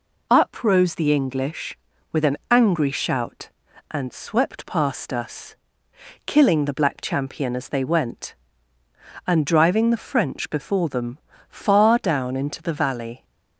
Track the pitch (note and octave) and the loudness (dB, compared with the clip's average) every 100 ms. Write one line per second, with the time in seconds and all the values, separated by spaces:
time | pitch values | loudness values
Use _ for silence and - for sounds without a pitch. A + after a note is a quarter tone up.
0 | _ _ _ B3+ - - A3+ F#3 F3+ - | _ _ _ 2 2 -2 2 2 2 0
1 | D3 D3 C3+ C3 C3+ - - - _ _ | 0 2 0 -2 -4 -6 -14 -16 _ _
2 | _ D#3+ C#3+ C3 _ B3 G#3+ E3+ C#3+ C3+ | _ 0 0 -2 _ 4 4 2 0 -2
3 | - C3+ A#2 _ - _ _ - _ D3+ | -4 -2 -4 _ -20 _ _ -20 _ -6
4 | C3 - - A3 C#4 - - F3 C#3+ - | -6 -8 -4 -2 -2 -4 -6 -2 -2 -4
5 | - B2 A#2 - - - _ _ _ _ | -6 -6 -6 -14 -18 -20 _ _ _ _
6 | - - - D4+ C4 D#3 C#3+ C#3+ D3 - | -20 -16 0 4 6 4 0 0 -2 -2
7 | - D#3 C3+ - C3 B2 - C3+ C3 E3 | -6 -4 -4 -4 -4 -4 -4 -4 0 0
8 | A#2+ - - - _ _ _ _ _ _ | 0 -8 -16 -18 _ _ _ _ _ _
9 | - - - E3 C#3+ D#3+ E3 G#3 A3+ A#3 | -20 -10 0 0 4 4 4 4 2 0
10 | - C4 D3 - - D3 - G3 E3 B2+ | -2 -2 -2 -4 -6 -6 -2 -2 0 -2
11 | A#2+ C3+ _ _ _ - - G3+ G#3+ A#3 | -4 -8 _ _ _ -6 2 4 4 2
12 | F#3 C#3+ B2+ C3 C#3+ - - D3+ C#3+ B2 | 0 -2 -2 -4 -4 -4 -6 -2 -4 -4
13 | A#2 A#2+ _ _ _ | -10 -12 _ _ _